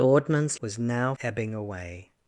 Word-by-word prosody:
Boardman's 150 +3 +5
was 110 -2 -6
now 120 +3 0
ebbing 115 -2 -2
away. 95 -4 -9
120 Hz, 130 wpm, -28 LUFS, 105-135 Hz, -, Boardman's